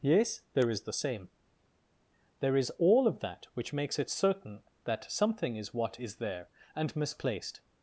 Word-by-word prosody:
Yes 170 +11 +4
there 125 -3 +4
is 110 -3 -2
the - - -7
same. - - -2 1.1
There 135 0 +3
is 135 -2 +2
all 220 +9 +7
of - - +1
that - - -7
which 120 - -5
makes 145 0 -1
it 145 - 0
certain 195 - 0 0.2
that 115 -2 -3
something 210 - +1
is 105 -1 -7
what 115 0 -2
is 120 -5 -7
there 90 -1 -5 0.3
and 155 +1 -2
misplaced. 150 -1 -3
140 Hz, 170 wpm, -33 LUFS, 115-180 Hz, 1.1 s, all